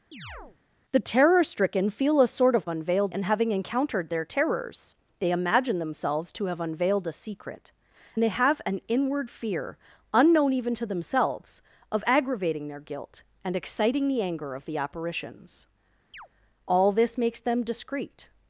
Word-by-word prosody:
The 265 - +5
terror 315 +11 +6
stricken 195 - +1
feel 275 +6 +3
a 250 - +6
sort 255 +1 +5
of 195 - -1
unveiled 175 +4 -1
in 195 +3 -4
having 220 +3 +1
encountered 205 - -2
their 165 -1 -1
terrors; 310 - -2 0.2
they 180 -4 0
imagine 180 +5 +2
themselves 155 0 -2
to 210 - -4
have 175 -2 -5
unveiled 180 +4 -1
a 165 - -4
secret; 205 +5 -7 0.5
they 225 -1 +3
have 255 +8 +2
an 195 -1 -3
inward 275 +2 -1
fear, 225 -4 -6 0.3
unknown 305 -4 +6
even 240 -2 -1
to 235 0 -4
themselves, 200 +7 0 0.3
of 215 -1 -1
aggravating 215 - +1
their 145 0 -11
guilt, 145 -1 -10 0.2
and 185 -1 -3
exciting 240 +9 +2
the 260 -5 0
anger 155 -7 -5
of 135 +1 -13
the 155 -1 -5
apparitions. 165 +4 -7 1.0
All 190 +2 +4
this 230 +3 +2
makes 235 -1 0
them 240 0 -1
discreet. 235 +4 -5
210 Hz, 150 wpm, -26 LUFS, 175-255 Hz, 1.0 s, terror